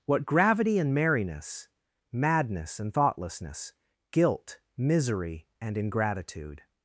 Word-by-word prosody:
What 145 0 +1
gravity 215 +7 +4
and 145 -6 +1
merriness, 120 - -1 0.4
madness 120 - 0
and 105 0 -6
thoughtlessness, 120 - -2 0.4
guilt, - - +1 0.2
misery, 110 - -1
and 110 -1 -5
ingratitude! 100 -8 -4
115 Hz, 95 wpm, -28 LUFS, 95-155 Hz, 0.4 s, gravity